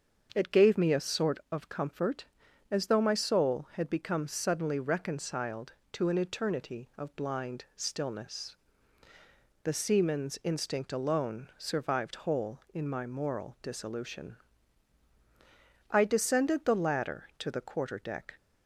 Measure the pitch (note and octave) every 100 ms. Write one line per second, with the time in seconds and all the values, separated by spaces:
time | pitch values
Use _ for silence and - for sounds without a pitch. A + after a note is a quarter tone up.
0 | _ _ _ G#3+ - F#3+ G#3 G3+ E3+ C#3+
1 | - - D#3+ - _ D#3 - - D3 -
2 | F#3 C#4+ - _ _ _ _ G3+ - A3
3 | A3 G#3+ - G#3 C#3 B2+ - - D#3+ D#3+
4 | - E3+ D3+ - - E3+ D#3+ C#3+ C3+ F3
5 | F#3 C#3 - C3 A#2+ A2 B2 - _ -
6 | F3 F3+ F3+ - A3 D3+ - A#2+ B2+ -
7 | C#3+ - C#3 C3 B2+ B2 - - - -
8 | C#3 G#2+ A2+ - - - _ _ _ _
9 | - - - _ _ _ - D3+ - G#3
10 | E3+ D3 C#3 - F3 D#3 - C#3 B2+ C3
11 | C3+ D#3 B2+ A2 C3 _ - D#3+ C#3+ C3
12 | A2 - - C#3+ G#2+ B2+ _ E3+ D3 C3
13 | B2 C3 D3 A#2+ G2+ - - A#2+ A2 A#2
14 | B2 - C#2+ A#2+ _ _ _ _ _ _
15 | _ _ _ _ - - _ _ _ G#3
16 | G#3 A3+ - B3+ C#4 D#4+ - G#3+ E3+ C#3
17 | - - - _ - B2+ - - C3 G2+
18 | - E2+ - - _ _